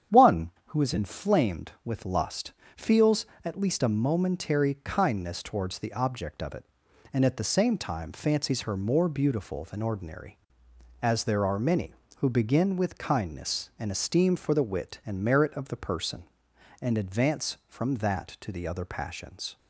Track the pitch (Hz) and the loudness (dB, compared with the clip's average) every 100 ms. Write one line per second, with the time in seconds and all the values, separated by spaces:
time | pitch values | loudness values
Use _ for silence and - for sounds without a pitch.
0 | _ 226 262 87 82 _ _ 151 139 - | _ 8 8 6 -4 _ _ -2 0 0
1 | 101 - 196 202 113 82 85 - 117 110 | -4 -6 2 4 4 -2 -10 -12 -8 -6
2 | 92 90 78 - - _ - - - 220 | 0 0 0 -6 -14 _ -20 -10 2 6
3 | 220 214 - - 170 185 196 - 123 107 | 6 4 -4 -10 -10 -2 -2 0 2 2
4 | 127 170 185 180 - 147 143 143 - - | 2 2 0 -2 0 2 2 0 -4 0
5 | 180 104 87 87 - 104 92 - 107 - | 0 0 -4 -8 -6 -4 -4 -6 -8 -2
6 | 127 123 76 - 76 69 - _ _ _ | -4 -4 -10 -8 -8 -8 -16 _ _ _
7 | - 139 131 127 104 - 240 220 - 82 | -6 2 2 2 -2 2 2 0 -4 -6
8 | 80 - 151 151 - 131 - 98 101 143 | -6 -4 0 0 0 -2 -2 -2 2 2
9 | 180 139 143 113 - 71 82 101 113 107 | 2 0 0 0 -4 -10 -8 -4 -4 -4
10 | 85 80 - - _ _ - - - - | -8 -12 -16 -20 _ _ -20 -20 -20 -2
11 | 120 117 - 104 98 98 131 147 - - | 0 0 0 2 2 2 0 0 -2 -12
12 | _ - 139 120 110 143 196 180 180 - | _ -2 0 2 2 2 2 0 -4 -6
13 | - 135 87 69 - - - _ 110 95 | -2 0 0 -8 -6 -8 -8 _ -6 -4
14 | - 170 185 180 - 151 117 92 - - | 0 2 2 0 0 0 0 -2 -4 -10
15 | - 95 107 139 147 - 135 123 - 85 | -8 -2 2 4 2 -2 -10 -8 -4 -4
16 | - - - _ _ _ - - 123 110 | -4 -10 -16 _ _ _ -20 -8 -2 -2
17 | 95 98 139 147 - - _ - 120 127 | -2 0 0 0 -6 -10 _ -6 -4 0
18 | 104 92 78 - - 92 85 90 87 - | 0 -2 -6 -14 -10 -6 -6 -6 -6 -8
19 | 76 - - 90 - - | -8 -10 -14 -12 -14 -12